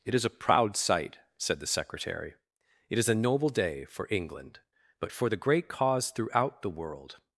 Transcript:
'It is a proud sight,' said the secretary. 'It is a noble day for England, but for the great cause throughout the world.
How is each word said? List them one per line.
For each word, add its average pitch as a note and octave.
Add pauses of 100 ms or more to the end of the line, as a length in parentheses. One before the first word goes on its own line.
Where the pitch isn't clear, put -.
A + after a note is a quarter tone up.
'It G2
is A#2
a A2+
proud G#2
sight,' - (180)
said -
the C#2+
secretary. - (540)
'It G#2+
is A#2
a A2+
noble C3
day E2+
for -
England, D2+ (380)
but -
for A#2+
the A2
great D3
cause C3
throughout A#2+
the G#2+
world. D2+ (200)